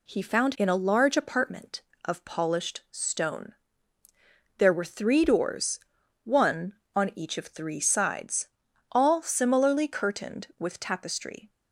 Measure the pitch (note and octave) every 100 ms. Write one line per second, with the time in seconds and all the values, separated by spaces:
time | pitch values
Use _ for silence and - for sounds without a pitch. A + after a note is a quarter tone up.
0 | - G3+ G3 A3 C4+ C4+ G3 F#3 F#3+ G#3+
1 | C#4 D4+ - B3+ - F3 - - _ _
2 | - E3+ - - E3 E3+ - - _ -
3 | - - D#3+ - - _ _ _ _ _
4 | _ _ _ _ _ - G3 E3+ E3+ -
5 | G#3+ C#4+ D#4+ G3+ - - - - _ _
6 | _ _ A3 C#4 F#3 E3 F3+ _ _ G3+
7 | G3 - D#3+ - - - D#3+ D#3 - -
8 | F#3 - - - - _ _ _ _ B3
9 | C#4 E4 - - B3 C4 C4+ C#4 D4+ -
10 | G3+ G3+ - - - _ E3+ - - F#3
11 | E3 - - - G#3+ _ _